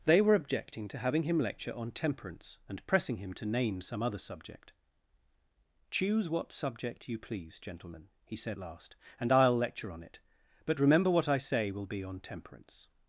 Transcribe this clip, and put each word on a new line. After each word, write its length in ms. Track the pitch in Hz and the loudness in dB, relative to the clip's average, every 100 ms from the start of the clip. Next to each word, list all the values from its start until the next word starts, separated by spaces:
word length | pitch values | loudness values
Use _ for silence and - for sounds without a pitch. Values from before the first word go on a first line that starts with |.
They 140 | - 175 | 6 6
were 140 | 214 | 6
objecting 540 | 208 139 113 - - 104 | 4 2 -4 -4 -10 -8
to 80 | 127 | -4
having 260 | 123 156 | 0 0
him 160 | 156 170 | 0 0
lecture 340 | 110 - - | 0 -4 -8
on 180 | 117 117 | -6 -6
temperance, 640 | - 156 139 92 82 - - - | -2 -4 -2 -8 -12 -16 -20 -10
and 180 | 95 - | -10 0
pressing 300 | 190 - 107 | 0 0 -6
him 160 | 95 | -6
to 100 | 92 | -6
name 360 | 107 117 120 92 | -2 0 0 -2
some 200 | - 104 | -6 -4
other 160 | 120 101 | -4 -4
subject. 560 | - 85 - 82 - _ _ _ _ _ _ _ _ _ _ _ _ | -10 -12 -14 -18 -20 _ _ _ _ _ _ _ _ _ _ _ _
'Choose 360 | - 190 220 175 | -2 2 0 0
what 240 | 165 - | -2 -4
subject 560 | - 139 117 123 - - | -4 -6 -4 -8 -6 -8
you 120 | 113 | -8
please, 400 | - 104 82 - | -6 -8 -8 -14
gentlemen,' 500 | - 87 87 82 85 _ | -12 -12 -12 -14 -18 _
he 100 | _ | _
said 220 | 110 117 98 | -8 -6 -6
last, 380 | 87 80 - - - - | -8 -12 -18 -20 -20 -6
'and 120 | 120 | 4
I'll 260 | 131 131 120 | 8 8 6
lecture 340 | 120 - 104 | 0 -4 -10
on 120 | 82 | -10
it, 160 | 82 - _ _ _ _ - | -14 -20 _ _ _ _ -4
but 120 | 151 | 4
remember 300 | 139 156 185 | 6 6 6
what 180 | 175 156 | 4 4
I 120 | 139 | 0
say 320 | - 123 104 | 2 0 0
will 160 | 98 98 | -2 -4
be 160 | 101 | -6
on 160 | 95 95 | -6 -8
temperance.' 720 | - 113 - 58 - - - _ | -8 -12 -12 -20 -20 -20 -20 _